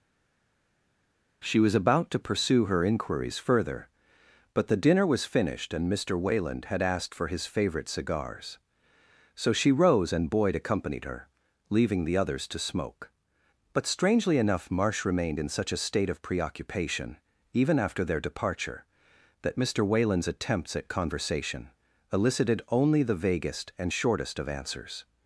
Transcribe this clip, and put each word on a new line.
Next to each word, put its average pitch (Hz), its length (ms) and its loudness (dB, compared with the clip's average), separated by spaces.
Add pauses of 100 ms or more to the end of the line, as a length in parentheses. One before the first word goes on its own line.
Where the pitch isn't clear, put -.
(1400)
She - 160 2
was 107 160 6
about 120 360 4
to 127 100 -2
pursue 113 460 2
her 87 180 2
inquiries 80 520 -2
further, 76 520 -2 (640)
but 107 140 0
the 107 80 4
dinner 175 280 4
was 139 200 0
finished 78 480 -2
and 85 160 0
Mister 101 280 -2
Wayland 87 500 -2
had 95 180 -2
asked 92 320 -2
for 85 140 -4
his 85 180 -6
favorite 85 420 -2
cigars, 69 680 -6 (760)
so 117 200 0
she 143 180 4
rose 131 400 4
and 82 160 2
Boyd 104 260 2
accompanied 76 520 -2
her, 62 240 -12 (400)
leaving 101 340 2
the 85 140 0
others 73 300 -2
to - 100 -10
smoke. - 520 -6 (600)
But, - 140 0
strangely 196 500 2
enough, 104 340 2
Marsh 101 360 0
remained 85 340 0
in 76 100 -2
such - 220 -4
a 87 120 -2
state 98 280 0
of 85 120 -6
preoccupation, 80 960 -4 (360)
even 135 240 4
after 98 260 -2
their 82 160 0
departure, 87 640 -6 (580)
that - 160 -4
Mister 123 260 0
Wayland's 101 420 2
attempts - 480 -4
at 80 140 -6
conversation 76 840 -4 (420)
elicited 113 580 2
only 147 340 4
the 104 180 -2
vaguest 78 560 -2
and 90 140 -2
shortest 98 480 -2
of 69 100 -4
answers. 69 560 -8 (200)